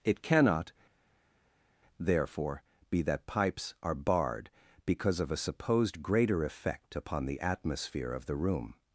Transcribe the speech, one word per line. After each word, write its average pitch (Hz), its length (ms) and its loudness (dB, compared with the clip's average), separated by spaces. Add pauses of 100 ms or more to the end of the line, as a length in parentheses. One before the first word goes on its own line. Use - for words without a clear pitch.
It 104 200 2
cannot, 110 480 4 (1300)
therefore, 76 640 0 (280)
be 87 120 2
that 76 240 -2
pipes - 560 -2
are 82 120 -2
barred 69 560 -2 (360)
because 92 340 0
of 73 100 -2
a 78 60 0
supposed 107 680 -2
greater 101 420 2
effect - 520 -6
upon 73 300 -4
the 69 140 -4
atmosphere 71 720 -4
of 64 140 -8
the 76 100 -2
room. 71 400 -2 (180)